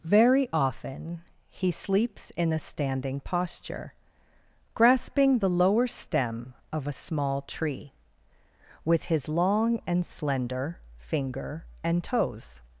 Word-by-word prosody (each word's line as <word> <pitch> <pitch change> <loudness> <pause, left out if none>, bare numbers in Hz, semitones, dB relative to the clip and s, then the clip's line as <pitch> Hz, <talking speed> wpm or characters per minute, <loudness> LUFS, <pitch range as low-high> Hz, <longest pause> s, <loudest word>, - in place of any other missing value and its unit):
Very 240 +9 +6
often 160 +3 -2 0.3
he 185 - -1
sleeps 200 +5 -1
in 170 -1 +1
a 160 - +1
standing 135 -2 -3
posture, 175 +4 -4 0.8
grasping 260 +2 +5
the 195 -3 +2
lower 185 +7 +4
stem 120 - -3 0.2
of 150 -3 -3
a 145 - -2
small 140 -2 -2
tree 140 -1 -5 0.9
with 165 0 +3
his 160 -5 0
long 205 +8 +2
and 175 0 +1
slender 135 +1 -2 0.2
finger 135 - -4 0.2
and 170 +1 +1
toes. 105 - -2
165 Hz, 115 wpm, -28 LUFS, 135-195 Hz, 0.9 s, Very